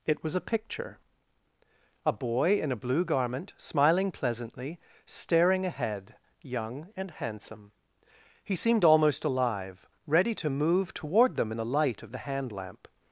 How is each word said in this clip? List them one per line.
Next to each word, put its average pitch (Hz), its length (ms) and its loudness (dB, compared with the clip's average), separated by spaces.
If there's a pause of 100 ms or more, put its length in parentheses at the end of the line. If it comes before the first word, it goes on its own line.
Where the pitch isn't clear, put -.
It 151 180 0
was 156 120 -4
a 185 60 0
picture. - 580 -6 (1040)
A 156 60 2
boy 127 480 0
in 151 120 -2
a 127 40 0
blue 127 300 -2
garment, 135 520 -2
smiling 170 540 2
pleasantly, 123 680 -4 (260)
staring 185 600 2
ahead, 107 500 -4 (260)
young 123 460 -6 (100)
and 190 140 -6
handsome. 107 600 -8 (720)
He 196 120 -2
seemed 220 320 4
almost 156 400 6
alive, 113 600 -2 (200)
ready 185 280 2
to - 140 -4
move 165 440 0
toward 185 420 2
them 113 160 0
in 110 60 -4
the 113 100 -2
light 131 380 0
of 107 80 -12
the 117 80 -8
hand 135 320 -4
lamp. 95 360 -10 (240)